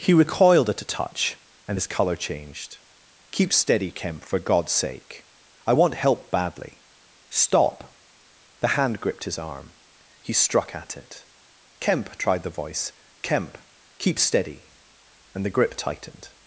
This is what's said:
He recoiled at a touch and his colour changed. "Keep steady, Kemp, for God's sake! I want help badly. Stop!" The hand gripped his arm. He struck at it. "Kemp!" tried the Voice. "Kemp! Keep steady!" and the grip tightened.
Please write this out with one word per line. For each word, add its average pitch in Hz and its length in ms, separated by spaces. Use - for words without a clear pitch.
He 180 140
recoiled 160 520
at 104 140
a - 40
touch - 520
and 98 100
his 95 140
colour 92 260
changed. 73 640
"Keep - 200
steady, 95 380
Kemp, 80 320
for - 160
God's 85 320
sake! - 560
I 117 60
want 151 240
help - 340
badly. - 560
Stop!" - 680
The 117 180
hand 123 220
gripped - 240
his 87 160
arm. 78 340
He - 120
struck - 420
at - 200
it. - 300
"Kemp!" 156 400
tried 92 240
the 87 80
Voice. - 400
"Kemp! 101 340
Keep - 220
steady!" 85 560
and 98 100
the 101 60
grip - 260
tightened. - 600